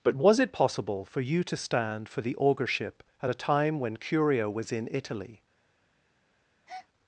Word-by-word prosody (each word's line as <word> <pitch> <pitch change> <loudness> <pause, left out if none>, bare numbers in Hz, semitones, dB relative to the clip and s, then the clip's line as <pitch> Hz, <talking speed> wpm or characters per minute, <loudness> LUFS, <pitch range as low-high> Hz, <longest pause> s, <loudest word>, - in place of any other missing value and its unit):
But - - +4
was 205 - +7
it 260 - +3
possible 100 -6 0
for 145 - -5
you 160 +7 0
to 165 - -4
stand 110 -6 -2
for 135 - -6
the 125 +5 -3
augurship 140 -3 +1 0.2
at 125 - 0
a 125 - +1
time 150 +4 +1
when 115 -3 -3
Curio 140 -5 +1
was 115 +4 -6
in 115 -1 -3
Italy? 135 0 -7
135 Hz, 160 wpm, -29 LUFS, 115-150 Hz, 0.2 s, was